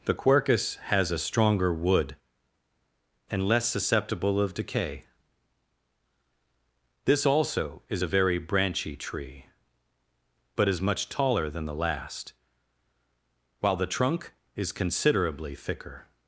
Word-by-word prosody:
The - - +2
quercus - - +3
has 95 -3 0
a 85 - 0
stronger 100 +1 +2
wood, 90 +3 +1 1.1
and 95 0 -1
less 120 +2 +3
susceptible 100 -2 +1
of 100 -3 0
decay: - - -4 2.0
this 145 0 +4
also 145 +2 +1
is 90 - -2
a 90 - +1
very 95 -1 +3
branchy 90 -4 -1
tree, 70 -1 -9 1.1
but 105 - +4
is 95 -3 +1
much 100 -1 0
taller 125 - +1
than 80 +1 -6
the 75 - -6
last, 80 -1 -4 1.3
while 100 -2 +2
the 90 0 -1
trunk 130 - -1 0.2
is 100 -2 -2
considerably 85 - +1
thicker. 70 - -9
95 Hz, 115 wpm, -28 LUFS, 85-105 Hz, 2.0 s, this